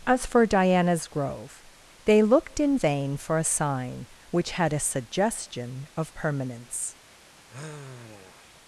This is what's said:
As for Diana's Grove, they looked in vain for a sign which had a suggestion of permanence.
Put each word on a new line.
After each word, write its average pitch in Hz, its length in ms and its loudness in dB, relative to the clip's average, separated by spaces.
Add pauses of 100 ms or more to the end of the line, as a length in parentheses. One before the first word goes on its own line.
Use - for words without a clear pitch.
As 254 180 2
for 233 220 4
Diana's 180 600 4
Grove, 135 560 -8 (420)
they 214 180 6
looked 233 360 2
in 285 160 2
vain 143 440 0
for - 200 -2
a 160 80 0
sign 127 600 -4 (220)
which 175 220 -2
had 156 240 0
a 143 40 -2
suggestion 131 1200 -4
of 160 180 -8
permanence. 131 840 -8 (1700)